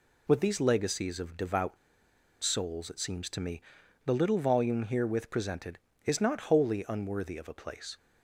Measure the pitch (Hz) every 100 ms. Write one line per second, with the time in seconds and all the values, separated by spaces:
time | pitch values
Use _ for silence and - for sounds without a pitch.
0 | _ _ - 143 202 202 127 113 98 -
1 | 92 87 85 85 92 95 92 - _ _
2 | _ _ _ _ - - 90 82 85 -
3 | - 92 87 - 90 85 - - _ _
4 | - 127 180 214 139 123 120 117 110 123
5 | 120 113 - 123 101 90 87 85 _ _
6 | - 151 214 294 - 156 131 104 95 107
7 | 98 101 90 78 - - - - - -
8 | _ _